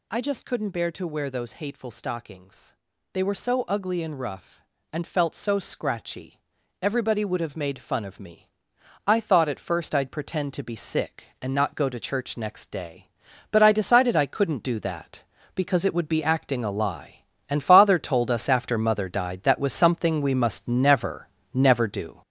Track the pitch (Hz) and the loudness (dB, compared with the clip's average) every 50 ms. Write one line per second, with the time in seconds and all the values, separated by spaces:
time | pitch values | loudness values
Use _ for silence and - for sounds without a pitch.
0 | _ _ 202 240 226 285 269 - - - 254 220 214 202 165 175 170 170 165 - | _ _ -6 -4 -2 -2 -6 -6 -4 -4 -4 -2 -2 -4 -2 -2 -2 -2 -2 -4
1 | 185 165 151 151 143 139 123 123 120 117 - - 160 143 139 _ - 123 - - | -6 -4 -4 -4 -4 -2 -4 -4 -6 -6 -8 -10 -10 -10 -8 _ -12 -12 -12 -8
2 | - 139 120 120 _ - 98 90 92 95 _ - - - _ _ _ _ _ _ | -6 -6 -6 -6 _ -14 -18 -18 -18 -20 _ -20 -20 -20 _ _ _ _ _ _
3 | _ _ _ 185 190 190 202 - - 247 247 254 247 - 196 208 185 185 180 175 | _ _ _ -2 -2 -2 -2 -4 -2 -2 0 0 0 -2 -4 -4 -2 -4 -4 -4
4 | 165 160 151 131 127 107 95 92 _ _ _ _ _ _ _ _ _ _ - 170 | -4 -4 -6 -6 -6 -6 -6 -8 _ _ _ _ _ _ _ _ _ _ -6 -6
5 | 165 - - 190 170 165 - - - 208 202 202 - - - _ - 143 120 110 | -6 -2 2 2 2 2 -2 -6 -2 -2 -2 -2 -2 -8 -10 _ -2 -2 -2 -2
6 | _ - - 92 82 76 _ _ _ _ _ _ _ _ _ _ - 202 202 240 | _ -12 -12 -12 -14 -16 _ _ _ _ _ _ _ _ _ _ -4 0 0 0
7 | 202 220 214 202 214 190 180 170 170 151 139 160 147 143 139 135 - - 143 117 | 0 0 0 0 0 -2 -2 -2 -2 -4 -4 -4 -4 -4 -4 -6 -6 -4 -4 -4
8 | 104 98 - - 101 87 82 _ _ _ _ _ _ _ _ _ _ - - - | -4 -6 -10 -12 -14 -14 -14 _ _ _ _ _ _ _ _ _ _ -20 -20 -6
9 | _ 190 220 226 - - 196 170 160 151 139 - - - 170 170 165 - 156 143 | _ 0 0 0 4 4 4 4 4 2 -2 -6 -4 -2 -2 -2 -2 0 -2 -2
10 | 139 131 - 151 139 - - 156 143 139 - - 131 - 117 - - - - 147 | -2 -2 -6 -8 -8 -4 -4 -4 -4 -2 -6 -8 -8 -8 -8 -10 -10 -4 -2 -2
11 | 104 - _ - - _ _ _ - 131 135 139 143 - - - 143 135 127 117 | -2 -2 _ -20 -20 _ _ _ -6 -2 0 0 0 0 0 -2 -2 -2 -2 -6
12 | - - 139 131 120 - - 120 110 107 _ - - _ - 98 90 82 82 98 | -6 -4 -4 -4 -4 -6 -8 -6 -6 -6 _ -10 -16 _ -8 -8 -8 -8 -12 -18
13 | _ _ _ _ _ - - - - _ - 214 214 214 208 214 202 - 240 240 | _ _ _ _ _ -20 -20 -20 -10 _ 4 6 6 6 6 4 2 4 4 4
14 | 262 247 190 160 143 139 - - 202 165 156 113 - 135 117 107 - 95 90 80 | 4 4 2 2 0 0 0 -2 0 0 0 -4 -2 -4 -4 -2 -4 -6 -6 -8
15 | - _ - - _ _ _ _ _ _ _ - 180 - 190 175 170 196 - 175 | -12 _ -20 -20 _ _ _ _ _ _ _ -4 -2 0 0 2 2 2 0 0
16 | 160 - 160 156 - 151 160 160 _ - 139 123 120 104 98 104 107 98 85 73 | -2 0 -2 0 2 0 0 0 _ -4 -4 -2 -2 -2 0 0 -2 -2 -2 -6
17 | 71 - - _ _ _ _ _ _ - 143 147 - - 180 190 208 202 190 156 | -12 -18 -20 _ _ _ _ _ _ -4 -4 -2 6 8 8 8 10 8 4 2
18 | - - 147 123 120 117 123 117 - - 131 123 - - 120 110 110 113 110 101 | 2 0 0 0 2 2 0 -2 2 0 0 0 0 -2 -2 0 2 2 2 0
19 | 98 92 - 101 92 90 92 92 - 139 123 - 139 135 - - 180 170 170 _ | -2 -2 -2 -4 -4 -4 -6 -2 2 2 2 2 0 -4 2 4 4 4 4 _
20 | - 165 160 151 143 139 131 127 123 113 - - _ - 120 123 131 143 143 127 | 0 0 0 0 0 0 2 2 2 0 0 -4 _ -2 0 2 4 4 4 4
21 | - 85 73 - - _ _ _ _ _ - 127 135 135 123 - 117 107 - 101 | 2 -6 -6 -8 -16 _ _ _ _ _ 0 4 4 4 6 4 2 -2 -2 -6
22 | 85 78 - - _ _ | -8 -8 -12 -20 _ _